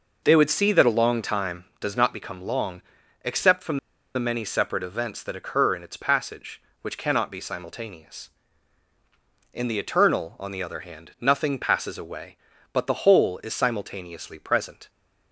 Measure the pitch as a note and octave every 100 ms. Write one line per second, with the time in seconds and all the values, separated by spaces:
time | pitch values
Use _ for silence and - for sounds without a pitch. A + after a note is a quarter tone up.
0 | _ _ - D#3+ D#3 - G#3 E3+ B2+ A2
1 | A#2 A#2+ - G#2 F#2+ F2 F2+ _ G#2 G#2
2 | B2 A2 - F#2 F#2+ C3 G2+ F2+ _ _
3 | _ _ B2 - F#3+ F3+ - C#3+ _ _
4 | _ B2+ A#2+ A#2 G#2+ - G2+ G2 F2+ G2+
5 | A#2 - - F#2 - C3+ B2+ F2+ E2+ -
6 | - C#3 - - - - _ _ - -
7 | D3 C3 G#2+ F#2+ - F2+ E2+ - A2+ E2+
8 | D#2 - - _ _ _ _ _ _ _
9 | _ _ _ _ _ - B2 A2 - F3
10 | G3 A2 E2 - G2 F#2+ F2 E2 E2+ D#2+
11 | E2 - B2 C#3+ D3 C3+ - A2+ - F#2+
12 | E2+ D#2+ F#2 _ _ _ _ B2+ - -
13 | - F#3 G#2+ F2+ A2+ - B2+ A2+ - G2
14 | F2+ E2 - D#2+ - A#2 - - - _
15 | _ _ _